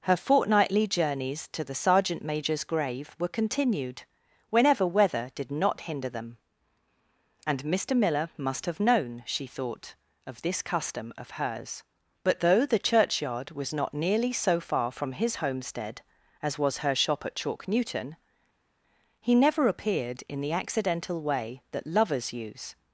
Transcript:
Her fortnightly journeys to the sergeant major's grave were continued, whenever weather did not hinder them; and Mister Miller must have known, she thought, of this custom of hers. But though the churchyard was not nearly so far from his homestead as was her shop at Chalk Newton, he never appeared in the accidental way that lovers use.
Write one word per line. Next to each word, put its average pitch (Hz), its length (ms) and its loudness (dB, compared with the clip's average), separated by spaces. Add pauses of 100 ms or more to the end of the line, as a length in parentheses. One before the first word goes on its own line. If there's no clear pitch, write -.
Her 185 120 4
fortnightly 214 680 4
journeys 143 600 -2
to - 140 -6
the 139 120 -6
sergeant 185 500 2
major's 151 380 -2
grave 143 560 -4
were 175 80 0
continued, 208 760 -2 (460)
whenever 240 360 6
weather 170 500 2
did 131 160 -6
not 156 300 0
hinder 139 280 -4
them; 117 280 -8 (1080)
and 139 180 -2
Mister 175 300 -2
Miller 165 420 2
must 135 300 -4
have 165 140 -4
known, 156 480 2
she - 180 -4
thought, - 480 -8 (320)
of 127 160 -12
this 180 220 -2
custom 117 560 -4
of - 180 -12
hers. 117 460 -6 (400)
But - 160 2
though 190 260 6
the 226 140 2
churchyard 143 720 2
was 143 240 -6
not 143 180 -2
nearly 208 400 0
so 175 260 2
far 131 320 0
from 135 200 -6
his 202 240 -2
homestead 127 680 -4 (400)
as 151 160 -2
was 143 220 0
her 139 160 0
shop - 280 0
at - 120 -6
Chalk - 320 -6
Newton, 160 480 -2 (1040)
he 240 160 4
never 285 320 6
appeared 135 580 -2
in 139 140 -4
the 143 100 -2
accidental 175 720 -2
way 131 480 -2
that - 160 -6
lovers 170 460 0
use. 113 420 -10 (180)